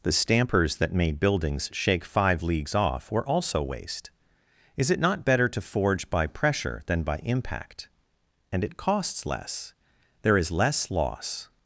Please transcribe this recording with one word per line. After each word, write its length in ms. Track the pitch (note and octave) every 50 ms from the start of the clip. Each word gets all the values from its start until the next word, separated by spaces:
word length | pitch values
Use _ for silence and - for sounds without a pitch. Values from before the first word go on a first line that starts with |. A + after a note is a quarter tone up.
| -
"The 80 | F2
stampers 640 | E2 - - - A#2 A#2 B2 B2 - F#2 E2 D2+ -
that 160 | - E2 D#2+ E2+
made 260 | F2+ F2 D#2+ D2 D2
buildings 500 | G2 G2+ G2+ F#2 D#2+ D2 C#2+ C#2+ - - -
shake 300 | - - G#2 F#2+ E2 -
five 380 | - - G#2+ G2 F#2+ F2+ D#2+
leagues 320 | D#2+ E2+ E2+ D#2 D2 - -
off 380 | G2+ G#2 D#2 C2 B1+ - -
were 140 | A2 A2 -
also 360 | C3+ D3 F3+ F3 - - E2
waste. 480 | C#2+ C2+ C2+ - F2 - - - - - _ _ _ _ _ _ _ _ _ _ _ _ _
Is 140 | - C3+ C#3
it 100 | E3 -
not 260 | D#3 F3 G3 F3+ C#3
better 220 | C3+ C3 B2 B2 A#2
to 120 | - G#2+
forge 480 | - - - G#2+ G2 G2+ G2 - - _
by 160 | - F2 D#2+
pressure 580 | D#2 - - - D3+ C#3+ - - B1+ A#1 G#1+ -
than 160 | - F2 E2+ D#2
by 160 | D#2+ D2+ - -
impact, 640 | G#2 B2 C3 - - - - - _ - - - _ _ _ _ _ _ _ _ _ _ _ _ _
and 120 | - F#2 G2+
it 140 | - -
costs 480 | - - F#3+ G3+ G#3 F3 - - - -
less 460 | D2 C2+ G#1+ - - - - - - _ _ _ _ _ _ _ _ _ _ -
there 140 | G#2+ G#2
is 140 | F#2+ E2 -
less 400 | F2 E2 G#2+ C#3 D3 - - -
loss. 580 | G2 E2+ D2 A#1 G#1+ - - - - - - _ _ _ _